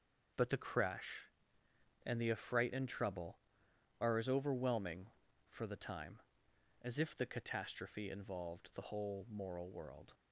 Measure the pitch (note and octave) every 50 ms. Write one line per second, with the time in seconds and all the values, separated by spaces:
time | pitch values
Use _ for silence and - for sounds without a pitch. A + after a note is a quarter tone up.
0 | _ _ _ _ _ _ _ - B2 - - B2+ - - - C3 G#2 F#2 F#2+ A#2
1 | - - - - - - _ _ _ _ _ _ _ _ _ _ _ _ _ _
2 | _ - A#2+ A#2 A#2 A2+ A2+ - - - B2 A#2+ A#2+ A#2 - C3+ C3+ B2 - -
3 | A#2+ G#2 F#2 F#2 E2+ E2+ - _ _ _ _ _ _ _ _ _ _ _ _ _
4 | A2+ A#2 A2+ A2+ A2+ B2+ C3 C#3 C#3 D3 C3+ B2 B2+ B2+ A#2+ A2 G2 F2 D#2+ F#2
5 | F#2+ G#2+ _ _ _ _ _ _ _ _ - - A2+ G2+ G2+ - - - G2 E2
6 | D2+ E2 A2+ - - _ _ _ _ _ _ _ _ _ _ _ - B2 A#2+ C#3
7 | D#3+ - - - B2+ - - A#2+ - - - G#2 F#2 - - - F#2 - - G#2+
8 | G#2+ F#2+ F#2+ G2+ G2 - F#2+ F2+ F2 E2+ F2 F2 - - - - - - G#2+ G#2
9 | G#2 G2+ G2+ G2 G2 A#2 G#2 G#2 G2 F#2 F2 F2 F2 F2+ G#2 F#2 D#2 C#2 C2+ C#2+
10 | D#2 - - _ _ _